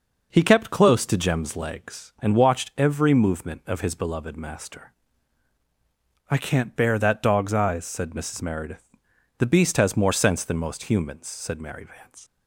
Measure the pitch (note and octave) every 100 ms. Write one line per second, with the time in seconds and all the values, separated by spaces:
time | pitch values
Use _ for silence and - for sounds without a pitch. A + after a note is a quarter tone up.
0 | _ _ _ E3+ E3 A3 - - G3+ A#2
1 | - G2 F2+ E2 D2+ - D#2+ E2 - -
2 | - _ A2 G#2+ C3 B2+ - - C#3+ D3
3 | D3+ C#3 G2+ E2+ F2 - - F#2 F#2 E2
4 | E2 D#2+ D#2 D#2 D#2 D#2 - - - _
5 | _ _ _ _ _ _ _ _ _ _
6 | _ _ _ C3+ - C3+ A2+ - A#2 A2
7 | G#2+ G#2+ A#2 G2+ G2+ G#2+ G2+ E2+ - -
8 | E2+ D#2 - - F2 D#2 D#2 - _ _
9 | _ _ _ _ B2 F3 E3+ - G2 -
10 | G2 - G#2+ F2 - E2 D#2+ - - G#2+
11 | C#2+ - - - - D#2+ D2+ C#2 - -
12 | - - - _